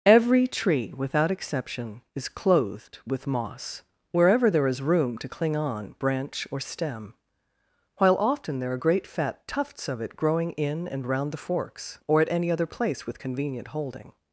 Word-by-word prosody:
Every 240 +4 +9
tree, 155 - 0
without 145 +4 +2
exception, 125 - -4
is 140 - -3
clothed 120 - +1
with 135 0 -4
moss, 120 -5 -4 0.3
wherever 195 +8 +6
there 155 -8 +3
is 130 0 0
room 140 -6 +2
to 135 - -8
cling 160 -2 -2
on 125 -10 -3
branch 135 +1 -1
or 140 - -5
stem, 125 - -5 0.8
while 185 -1 +6
often 210 - 0
there 125 0 -3
are 130 - -2
great 165 +8 +2
fat - - -4
tufts 285 -9 -4
of 130 -5 -4
it 115 - -7
growing 165 +2 +1
in 150 +3 -2
and 135 -5 -5
round 135 +3 -1
the 160 - -6
forks, 180 +4 -5
or 155 +1 +6
at 160 - +3
any 170 0 +1
other 170 0 +1
place 225 +7 -3
with 120 +2 -8
convenient 130 -1 -5
holding. 140 -4 -7
150 Hz, 170 wpm, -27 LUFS, 130-175 Hz, 0.8 s, Every